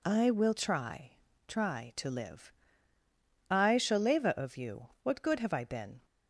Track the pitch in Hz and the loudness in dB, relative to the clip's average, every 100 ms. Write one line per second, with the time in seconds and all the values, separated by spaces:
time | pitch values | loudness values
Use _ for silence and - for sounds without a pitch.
0 | 170 214 240 214 220 220 - 160 117 - | 2 2 4 4 2 2 0 -2 -2 -10
1 | 131 _ _ _ - 220 208 127 120 - | -16 _ _ _ -8 -4 -2 -4 -8 -8
2 | 139 123 101 78 - _ _ _ _ _ | -6 -6 -8 -12 -20 _ _ _ _ _
3 | _ _ _ _ _ 190 202 247 - 208 | _ _ _ _ _ 4 4 4 2 2
4 | 214 311 226 - 131 - 120 104 117 _ | 4 2 2 0 -6 -6 -8 -10 -14 _
5 | 254 269 311 302 226 143 120 120 101 113 | -4 -2 0 0 0 -4 -4 -8 -10 -16
6 | _ _ | _ _